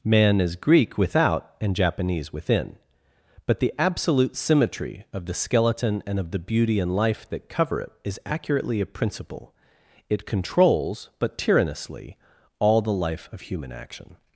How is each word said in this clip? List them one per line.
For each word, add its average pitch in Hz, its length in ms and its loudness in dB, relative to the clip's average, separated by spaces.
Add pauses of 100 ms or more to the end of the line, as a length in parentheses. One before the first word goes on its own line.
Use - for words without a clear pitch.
Man 107 380 4
is 87 140 0
Greek 147 420 2
without 101 640 0
and 101 140 -2
Japanese 90 580 -2
within. 76 440 -2 (680)
But 113 140 0
the 123 180 0
absolute 151 580 2
symmetry 110 800 0
of 90 140 -6
the 90 60 -4
skeleton 113 760 0
and 101 120 -2
of 85 120 -4
the 95 80 -2
beauty 110 400 2
and 90 160 0
life 107 340 -2
that - 200 -8
cover 113 320 -2
it - 100 -10 (120)
is 98 220 -6
accurately 139 560 -2
a 95 40 0
principle. - 680 -6 (560)
It 104 160 -2
controls, 98 840 0 (100)
but - 180 -4
tyrannously, 78 800 -2 (400)
all 110 240 4
the 107 100 -4
life 82 400 -2
of 104 100 -14
human 73 300 -8
action. - 460 -16 (180)